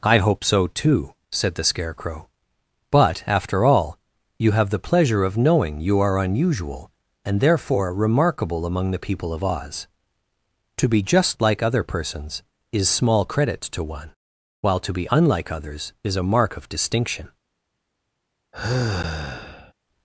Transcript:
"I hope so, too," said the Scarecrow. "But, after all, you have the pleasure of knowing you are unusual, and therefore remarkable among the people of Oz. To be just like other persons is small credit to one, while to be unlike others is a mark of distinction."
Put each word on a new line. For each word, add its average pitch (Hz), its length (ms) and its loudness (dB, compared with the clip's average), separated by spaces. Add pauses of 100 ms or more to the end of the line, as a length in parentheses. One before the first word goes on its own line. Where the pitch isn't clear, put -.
"I 113 140 6
hope 98 260 2
so, 98 220 2
too," 95 480 0 (180)
said 92 240 -2
the - 80 -6
Scarecrow. 82 640 -6 (640)
"But, 127 380 2
after 101 360 0
all, 101 360 2 (400)
you 110 120 4
have 101 200 2
the 101 140 -2
pleasure 120 380 2
of 95 140 0
knowing 117 420 2
you 98 200 2
are 98 180 2
unusual, 95 760 -2 (320)
and 101 160 0
therefore 113 540 2
remarkable 107 720 0
among 92 240 -2
the 92 160 -4
people 90 260 -4
of 82 120 -6
Oz. 73 440 -6 (920)
To 131 120 0
be 110 140 4
just 175 360 2
like 107 220 2
other 117 220 0
persons - 580 -8 (300)
is 98 180 0
small 113 360 2
credit 127 360 -2
to - 220 -8
one, 76 300 -10 (480)
while 95 180 2
to - 140 -6
be 87 200 -4
unlike 127 400 2
others 73 440 -10 (100)
is 95 120 -2
a 90 120 0
mark 110 300 2
of - 100 -16
distinction." - 600 -4 (2750)